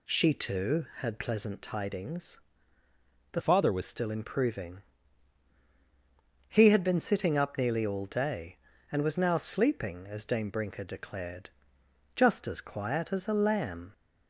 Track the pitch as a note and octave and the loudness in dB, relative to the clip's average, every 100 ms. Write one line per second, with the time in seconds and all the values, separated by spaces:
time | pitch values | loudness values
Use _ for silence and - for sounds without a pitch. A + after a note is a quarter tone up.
0 | - - E3+ C#3+ - F#2+ G2 D#3+ C#3 - | -2 2 2 2 -2 -2 0 -2 -4 -6
1 | B2 A2 - A2 A2+ G2+ - G#2+ G2+ F#2+ | -6 -6 -4 -4 -4 -8 -8 -6 -4 -6
2 | G#2 E3+ - - _ _ _ _ _ _ | -6 -8 -10 -14 _ _ _ _ _ _
3 | _ _ _ - - F#3 C3 F#2 - - | _ _ _ -2 4 4 4 0 -4 -6
4 | A2 A2 G#2+ - B2 G#2+ F2 F#2 - _ | -4 -4 -4 -2 -2 -2 -10 -14 -20 _
5 | _ _ _ _ _ _ _ _ _ _ | _ _ _ _ _ _ _ _ _ _
6 | _ _ _ _ _ - A3 G#3 F3+ F3+ | _ _ _ _ _ 8 8 8 4 0
7 | - G3+ F3 D3 C#3+ - B2 A2+ G#2+ G2 | 2 2 2 2 0 0 0 2 0 -2
8 | G2 B2 C#3+ G#2 E2+ - _ _ _ D3 | -4 -2 -2 -4 -10 -16 _ _ _ -2
9 | D3+ F3+ F3+ E3+ - - B3+ D4 G#2+ F2 | 0 2 2 2 0 2 2 2 -6 -8
10 | G2 G#2 - A#2 G#2 A2 G#2 - F#2+ F#2+ | -10 -10 -2 -2 0 -2 -4 -6 -10 -10
11 | - G2 F2 F2+ - _ _ _ _ _ | -8 -8 -8 -10 -16 _ _ _ _ _
12 | _ - B3+ - - E2+ - G#2+ G#2 D3+ | _ 4 4 4 -6 -8 -8 -6 -2 -2
13 | E3 F#3+ G3+ G#3+ G#3 G#3+ B2 E2+ F#2 - | -2 -4 -2 0 2 0 -4 -8 -12 -20
14 | _ _ | _ _